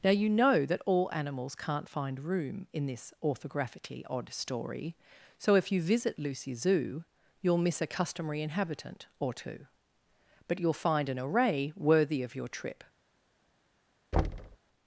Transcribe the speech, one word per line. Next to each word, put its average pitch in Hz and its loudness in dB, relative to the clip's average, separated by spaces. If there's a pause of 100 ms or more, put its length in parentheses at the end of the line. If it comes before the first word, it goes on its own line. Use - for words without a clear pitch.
Now, 190 6
you 202 4
know 214 6
that 143 0
all 185 4
animals 139 -4
can't - -4
find 135 -4
room 156 -4
in 147 0
this 127 -8 (100)
orthographically 131 -4
odd 123 -4
story; 127 -6 (420)
so, 202 6
if 185 4
you 185 2
visit 220 2
Lucy 139 -4
Zoo, 160 0 (380)
you'll 175 4
miss 170 2
a 160 0
customary 156 -4
inhabitant, 160 -6 (120)
or 127 0
two. - -12 (800)
But 170 -2
you'll 165 2
find 151 0
an 127 -2
array 151 0
worthy 151 4
of 123 -10
your 123 -6
trip. - -10 (2000)